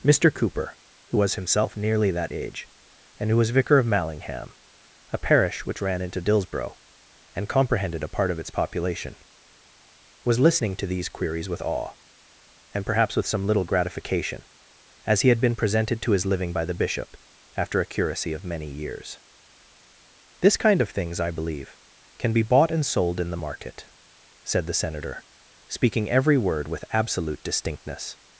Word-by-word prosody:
Mister 150 +3 +7
Cooper, - - -3 0.3
who - - -2
was 100 -2 +3
himself 95 +4 +1
nearly 110 0 +2
that 85 -2 -2
age - - -7 0.5
and 105 - -2
who 110 - +4
was 115 -1 +4
vicar 135 +3 +6
of 125 - +1
Mallingham, 80 - -3 0.6
a - - -1
parish - - +3
which - - -6
ran 95 -2 -1
into 90 0 -5
Dillsborough 105 0 0 0.6
and 100 +3 -4
comprehended 100 - +1
a 75 - -4
part 95 0 0
of 85 - -5
its 80 - -7
population, 90 0 -3 1.1
was 120 -1 +2
listening 130 - +4
to 100 - -3
these 90 -1 -3
queries 80 +3 -4
with 85 - -5
awe, - - -4 0.8
and 100 -1 -2
perhaps 110 0 +2
with - - +2
some 100 -2 -1
little 105 -3 +2
gratification, 90 -1 -2 0.6
as 110 -2 +4
he 130 - +6
had 120 -2 +5
been 120 -2 +3
presented 110 +1 0
to 115 - +1
his 95 -1 +3
living 95 -3 -1
by 80 -2 -1
the 90 +1 -4
bishop - - -3 0.4
after - - 0
a - - -3
curacy 80 - -2
of 80 +5 -8
many 80 -4 -6
years. 75 +2 -9 1.2
"This 195 +3 +7
kind 210 -4 +5
of - - +1
things, 85 -3 -4
I 85 0 0
believe, 80 -4 -7 0.4
can 115 - 0
be 115 -1 +4
bought 130 +8 +5
and 160 -2 +1
sold 85 -7 +1
in 85 0 -2
the 85 - -4
market," 75 -4 -9 0.6
said - - 0
the - - -4
Senator, 75 -2 -3 0.5
speaking 115 -3 +1
every 135 +3 +5
word 80 - 0
with 85 - -6
absolute 90 -9 -1
distinctness. - - -4
100 Hz, 170 wpm, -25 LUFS, 85-115 Hz, 1.2 s, Mister